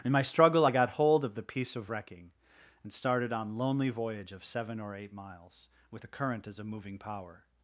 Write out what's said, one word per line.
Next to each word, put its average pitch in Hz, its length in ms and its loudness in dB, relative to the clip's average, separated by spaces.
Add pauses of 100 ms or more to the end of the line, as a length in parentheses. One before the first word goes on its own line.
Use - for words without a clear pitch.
In 127 80 0
my 135 120 6
struggle 165 420 6
I 139 80 8
got 123 200 4
hold 151 340 4
of 107 100 -6
the 110 80 -8
piece - 320 -6
of 110 160 -8
wrecking 90 420 -10 (520)
and 104 100 -12
started 123 400 0
on 110 240 -4
lonely 135 320 0
voyage 110 420 -6
of 95 140 -16
seven 113 340 -6
or 104 160 -8
eight 101 160 -12
miles 95 580 -18 (200)
with 110 140 -14
the - 80 -18
current 120 380 -6
as 101 120 -14
a 104 60 -12
moving 101 340 -10
power. 92 460 -12 (200)